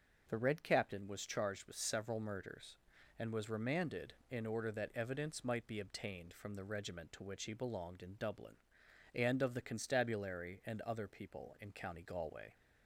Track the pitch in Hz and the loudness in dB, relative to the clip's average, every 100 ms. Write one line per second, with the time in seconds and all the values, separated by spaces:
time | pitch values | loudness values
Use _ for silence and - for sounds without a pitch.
0 | _ - - 113 131 156 - 143 113 101 | _ -20 -4 4 4 4 6 6 6 -2
1 | 101 98 - - 104 95 - - - 117 | -4 -4 -2 2 2 0 -8 -4 0 2
2 | 107 113 107 98 - - - - - - | 2 0 0 -2 -4 -10 -12 -16 -20 -20
3 | - - 113 110 107 110 117 160 165 92 | -20 -4 0 0 0 0 4 4 2 0
4 | 71 - - 123 110 113 110 104 104 123 | -6 -12 -4 -2 0 2 2 0 -2 0
5 | 113 135 151 - 123 120 - 107 101 - | 0 0 -2 -2 2 2 2 -4 -2 -4
6 | 107 92 85 - 104 101 95 104 101 85 | -4 -4 -10 -8 -6 -4 0 -2 -2 -6
7 | 80 - 98 95 - 110 127 104 85 90 | -10 -8 -6 -4 -4 -2 0 0 -2 -6
8 | 90 98 110 - 55 55 _ - - - | -10 -2 -2 -2 -10 -14 _ -20 -20 -20
9 | - - 120 131 131 123 - 113 - 131 | -6 4 6 6 4 2 -2 -4 4 4
10 | 117 107 98 90 87 98 - 110 - 113 | 6 2 0 -2 -6 -6 -4 -2 -2 -2
11 | 101 - 98 - 64 - 104 - 95 82 | -4 -6 -8 -8 -10 -10 -12 -6 -6 -6
12 | 85 90 80 58 53 - - - | -4 -2 -2 -4 -12 -16 -20 -20